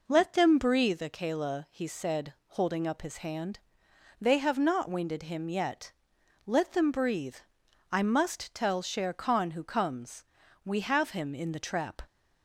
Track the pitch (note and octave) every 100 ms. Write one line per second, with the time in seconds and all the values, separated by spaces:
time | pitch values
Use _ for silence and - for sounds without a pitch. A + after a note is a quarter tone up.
0 | - D4+ F#4 - E4+ D4+ B3 B3+ A#3+ E3
1 | D#3+ - E3+ D#3+ D3 C#3 D#3 - E3 -
2 | F3 D#3 D3 _ _ - F3+ E3 E3 D#3
3 | D#3 - E3 D#3 E3+ G#3 _ _ _ _
4 | - _ A3 C#4 C#4+ C4 C#4+ F#4 - F3+
5 | E3+ D#3 D#3+ E3 E3 F#3 D#3 - - _
6 | _ _ _ _ - B3+ F4+ F4+ D#4 C4+
7 | B3+ G3 C3+ - _ _ _ _ _ F#3+
8 | G#3 B3 F4 - - - G#3+ F#3 F3+ -
9 | F#3 F3 - A#3 F3 E3 D#3 A#3 F3+ B2+
10 | A#2+ - _ _ _ _ F#3+ G#3 G3 C#4+
11 | D#4 F#3+ C#3+ C#3 E3 D#3 - F3+ C#3 -
12 | - _ _ _